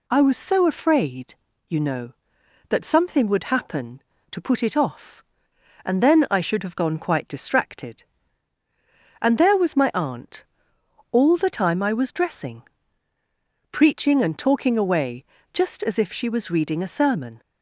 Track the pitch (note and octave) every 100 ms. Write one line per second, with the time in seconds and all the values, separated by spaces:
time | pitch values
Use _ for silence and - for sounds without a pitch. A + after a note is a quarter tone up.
0 | _ C4 C#4 B3+ - F#4+ F4 - - D4+
1 | D3+ B2+ B2+ - _ _ _ D#3+ D3 B2+
2 | A#2+ _ _ _ _ _ _ - - D#4+
3 | F4 D4 G#3+ G3 - C4 - D3+ A#2 B2
4 | _ _ _ - - B3 A3+ D4+ G#3+ -
5 | - - _ _ _ _ _ _ - F#3
6 | B3+ D#4+ D4 G3 - G#3+ F3+ - E3 D#3
7 | - D#3+ - D3 - C4 - - A#2+ A2+
8 | _ _ _ _ _ _ _ _ _ _
9 | _ _ A#3 A#3 F4+ G4+ F4 C#4 C#4 -
10 | D3 A#2+ - - _ _ _ _ _ _
11 | _ A#3+ C#4+ E4+ F#4+ - F#3 E3+ G3+ A3
12 | B3+ - F4 - C3 A#2 _ _ _ _
13 | _ _ _ _ _ _ _ - D4+ -
14 | C#4+ C#4+ F3 D#3 C4+ C#4 B3+ A3+ G3 F3
15 | C3 A#2+ _ _ _ - F#4 - - G#3+
16 | G#3+ - A#3+ A3+ - E3+ D#3 D#3+ F3+ -
17 | C#4+ G#3+ A#2+ A2+ _ _